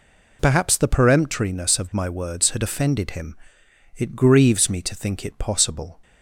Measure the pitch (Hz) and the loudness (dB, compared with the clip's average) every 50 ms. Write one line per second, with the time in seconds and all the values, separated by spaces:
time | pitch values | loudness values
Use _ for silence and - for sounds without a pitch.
0 | _ _ _ _ _ _ _ _ - 143 131 170 185 - - - - - - - | _ _ _ _ _ _ _ _ 0 2 2 2 0 0 0 0 2 0 4 4
1 | 127 120 135 156 160 135 - - 113 95 92 92 87 87 - - 98 90 101 101 | 6 6 6 4 2 -2 -4 -4 -4 -4 -4 -4 -2 -2 -2 -2 -4 -6 -4 -4
2 | 92 90 87 92 90 85 85 87 - - - 104 110 - - - 143 143 143 113 | -4 -4 -6 -8 -8 -8 -4 -2 -2 -2 0 -2 -4 -4 -4 -2 -2 -2 0 -2
3 | 90 - - 87 82 80 78 - - - _ _ _ _ _ _ _ _ - - | -4 -6 -8 -10 -12 -12 -14 -18 -20 -20 _ _ _ _ _ _ _ _ -8 -8
4 | 123 - - 117 127 127 131 139 135 123 113 95 - - 98 90 - - 95 - | -8 -8 -2 2 6 6 8 8 6 6 4 2 0 -2 -2 -6 -6 -10 -12 -6
5 | - 101 98 - - - - _ - - 101 - - - 80 78 78 90 87 - | -6 -6 -6 -6 -8 -12 -8 _ -6 -4 0 0 -2 -2 -2 -10 -12 -12 -14 -20
6 | - _ _ _ | -20 _ _ _